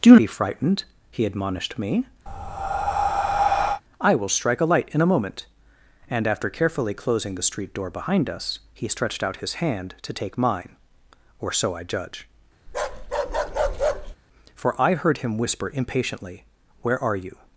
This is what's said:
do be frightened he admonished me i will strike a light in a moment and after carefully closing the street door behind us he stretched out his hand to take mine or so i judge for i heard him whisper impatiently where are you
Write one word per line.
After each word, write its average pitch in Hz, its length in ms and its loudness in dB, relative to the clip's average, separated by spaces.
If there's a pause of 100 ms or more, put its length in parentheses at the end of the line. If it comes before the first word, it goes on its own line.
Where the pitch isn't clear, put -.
do 240 140 12
be 120 100 8
frightened 127 580 0 (260)
he 113 160 -2
admonished 98 520 -4
me 135 280 -2 (2000)
i 202 140 4
will 101 120 -2
strike - 320 0
a 165 60 2
light 170 260 2
in 151 80 0
a 170 60 4
moment 131 400 0 (640)
and 113 180 -2
after 104 220 -2
carefully 139 440 -2
closing 107 420 -2
the 92 60 -6
street - 320 -4
door 95 160 -6
behind 123 400 0
us - 300 -8 (140)
he 113 160 -8
stretched - 340 -4
out 98 140 -4
his - 180 -8
hand 101 460 -4
to - 120 -10
take - 240 -6
mine 113 380 -2 (640)
or 95 120 -6
so 95 240 -2
i 85 80 -10
judge - 440 -8 (2250)
for - 260 0
i 160 140 4
heard 151 240 0
him 110 200 -4
whisper 117 340 -4
impatiently 120 720 -4 (360)
where 120 200 0
are 110 160 0
you 92 200 -8 (200)